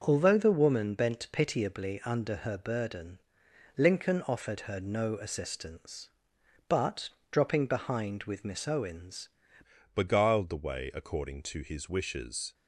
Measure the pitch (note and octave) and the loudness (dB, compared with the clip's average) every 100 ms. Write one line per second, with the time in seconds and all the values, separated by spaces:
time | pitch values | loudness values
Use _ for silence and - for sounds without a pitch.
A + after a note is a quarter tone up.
0 | - D3 F3+ G#3+ G#3+ E3+ D3+ B2 G#2 G2+ | 4 6 6 8 6 6 6 6 0 2
1 | A#2+ A#2 - - D3 B2+ G2+ G2 G2 G2 | 0 0 -4 0 0 2 -2 -2 -6 -6
2 | A#2+ A#2+ A2 G#2 A#2 G2 A2+ A#2 A2+ F2+ | -2 -2 -2 -4 -4 -6 -4 -4 -4 -6
3 | E2+ F#2 _ _ _ - - - D#3 F#3 | -12 -16 _ _ _ -20 -12 4 4 6
4 | - F3+ - A#2+ - F2 - G2 G2 G#2+ | 2 0 0 -2 -2 -6 -6 -6 -4 -2
5 | A2 G#2+ G#2 - F2 - E2 E2 - - | -2 -2 -6 -8 -8 -8 -10 -14 -16 -16
6 | - _ _ _ _ _ _ D#3 C3+ - | -16 _ _ _ _ _ _ 2 2 -4
7 | - _ _ D3 C#3+ D#3 C3+ B2+ - B2 | -14 _ _ 0 2 2 0 -2 -2 -2
8 | G#2 G2+ A2 G2 G#2 F2+ - D3+ F#2+ E2 | -2 -6 -6 -6 -6 -6 -4 -2 -4 -8
9 | F2+ - - _ _ - - - _ - | -14 -16 -16 _ _ -20 -20 -20 _ -2
10 | F#2+ G#2 G#2+ A2 F2 D2+ C#2+ C2 C2 - | 2 4 6 4 2 -4 -4 -4 -6 -8
11 | - D#2 C#2 C#2 - D#2 C#2 D2+ - F#2 | -6 -4 -4 -8 -8 -8 -8 -10 -4 -4
12 | - C#2+ A#1 - - _ | -4 -8 -8 -8 -10 _